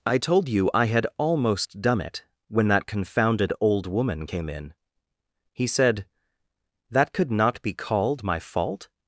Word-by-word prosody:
I 120 +4 +3
told 175 +4 +2
you 100 -4 +2
I 120 - +4
had 115 0 +1
almost 115 - 0
done 120 -3 +2
it - - -9 0.2
when 110 0 +2
that 100 -1 +3
confounded 105 +1 0
old 100 -3 +2
woman 95 - -2
came 85 0 -6
in," 75 +1 -11 0.8
he 125 - -2
said:" 120 -4 +2 0.9
that 140 +2 +3
could 180 -10 -1
not 110 +2 +2
be 105 - -4
called 110 +7 -2
my 85 -4 -1
fault?" - - -5
110 Hz, 160 wpm, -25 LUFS, 95-125 Hz, 0.9 s, I